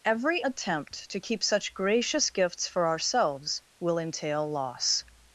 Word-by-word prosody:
Every 245 Hz, +11 st, +2 dB
attempt 185 Hz, -, -3 dB
to 200 Hz, -, -5 dB
keep 225 Hz, +1 st, -4 dB
such 210 Hz, -2 st, +2 dB
gracious 235 Hz, +9 st, +3 dB
gifts 180 Hz, -3 st, 0 dB
for 180 Hz, -3 st, 0 dB
ourselves 160 Hz, -, +1 dB, 0.2 s
will 170 Hz, -1 st, 0 dB
entail 150 Hz, -2 st, -3 dB
loss. 130 Hz, -, +1 dB
175 Hz, 135 wpm, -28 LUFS, 150-225 Hz, 0.2 s, gracious